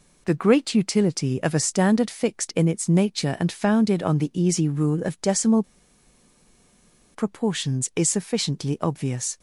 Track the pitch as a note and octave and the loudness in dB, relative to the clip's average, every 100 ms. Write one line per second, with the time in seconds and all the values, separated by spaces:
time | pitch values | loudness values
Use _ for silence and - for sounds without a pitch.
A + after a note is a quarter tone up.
0 | _ _ - D3+ G3 C4+ - A3+ F#3 G#3 | _ _ -4 0 4 4 4 0 2 0
1 | G3 - C3+ B2+ E3 D3+ - - F#3+ G#3+ | 0 0 -4 -2 0 0 -2 2 2 2
2 | A#3 - A3+ - - - E3 D#3+ - E3+ | 0 -2 -4 -4 -6 0 0 0 2 2
3 | G3+ - D3 - F3 - G3+ A3 G#3+ F#3 | 2 -2 -4 -2 -4 0 2 2 2 0
4 | - D3+ D3+ F3+ F3 F3 D#3 C#3+ D3+ D#3 | 0 0 0 0 0 2 0 0 0 0
5 | F#3+ - G3 G3 A3+ A3 G#3 _ _ _ | -4 -4 -2 0 2 2 0 _ _ _
6 | _ _ _ _ _ _ _ _ _ _ | _ _ _ _ _ _ _ _ _ _
7 | _ - A3 - A3+ E3+ C#3+ C3 B2+ - | _ -6 -6 -2 -4 -2 -2 -2 -2 -2
8 | E3 G#3 - A#3+ - C#3+ C#3 D3 E3 D3 | 0 -2 -2 -4 -2 -4 -4 -2 -4 -2
9 | C3+ B2 - - | -6 -4 -6 -8